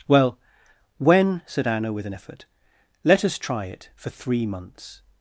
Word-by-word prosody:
"Well, 135 -3 +4 0.6
when," 180 +4 +4
said 140 -3 -4
Anna, 110 -1 -2
with 105 0 -7
an 100 - -8
effort, 100 - -14 0.6
"let 195 +5 +5
us 195 - -1
try 110 -8 -5
it 90 - -16
for - - -10
three 120 -2 -4
months." 95 -3 -12
125 Hz, 160 wpm, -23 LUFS, 105-165 Hz, 0.6 s, let